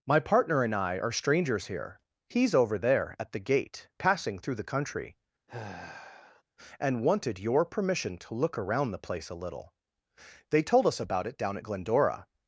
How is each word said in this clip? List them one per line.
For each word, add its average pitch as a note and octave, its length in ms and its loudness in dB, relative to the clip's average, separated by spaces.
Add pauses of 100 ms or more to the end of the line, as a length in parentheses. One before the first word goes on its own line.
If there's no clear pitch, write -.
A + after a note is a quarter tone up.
"My D3 120 6
partner D#3 440 4
and A2 100 2
I F#2 240 0
are A#2 140 0
strangers C#3 560 0
here F#2+ 320 -8 (280)
he's A#3+ 280 2
over A2 240 4
there A2+ 400 2
at - 140 -8
the A2 60 -4
gate - 480 -2 (120)
passing E3+ 400 0
through C3 160 -4
the G#2 80 -6
country, C3+ 520 -4 (1600)
and B2 260 0
wanted D3 340 0
your A#2 240 2
permission E3+ 540 -2
to - 160 -12
look C3 240 -2
around A2+ 340 0
the F2 140 -8
place F2 240 -8
a F2+ 60 -8
little. E2+ 400 -10 (760)
They D#3 140 4
told A#3+ 240 4
us D3 120 2
about F#2 280 -2
it B2+ 100 -8
down G2+ 220 -2
at - 60 -10
Glendora." G#2 600 0 (220)